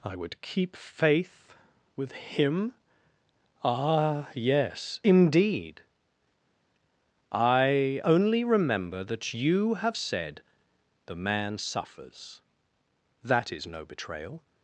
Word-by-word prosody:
"I 105 -2 -8
would 85 -2 -10
keep 185 -2 -4
faith 160 +2 0 0.4
with 135 -1 -7
him 170 - -1 0.9
ah, 150 +3 +1
yes, 130 +1 -1
indeed!" 180 - +4 1.5
"I 135 +3 +3
only 205 +8 +4
remember 115 - 0
that 115 +4 -6
you 180 - +1
have 225 +2 -2
said 80 - -5 0.6
the - - -10
man 105 +3 -3
suffers. - - -9 0.8
That - - +1
is - - -8
no 80 -2 -12
betrayal." - - -11
140 Hz, 95 wpm, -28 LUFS, -, 1.5 s, indeed